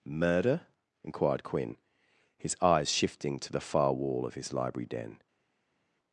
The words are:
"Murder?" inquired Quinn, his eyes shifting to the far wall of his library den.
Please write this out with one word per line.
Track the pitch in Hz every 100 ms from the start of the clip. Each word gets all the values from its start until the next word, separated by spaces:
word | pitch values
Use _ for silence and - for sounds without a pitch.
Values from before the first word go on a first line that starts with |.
"Murder?" | - 76 85 87 120 160 - _ _ _
inquired | 80 - 73 67
Quinn, | - 80 60 - _ _ _ _ _
his | _ 80 -
eyes | 90 80 73
shifting | - 95 - 73 69
to | -
the | 71
far | - 80 69
wall | 65 69 64
of | 62
his | 67 65
library | 67 64 64
den. | 58 58 55 55 _ _ _ _ _ _ _ _ _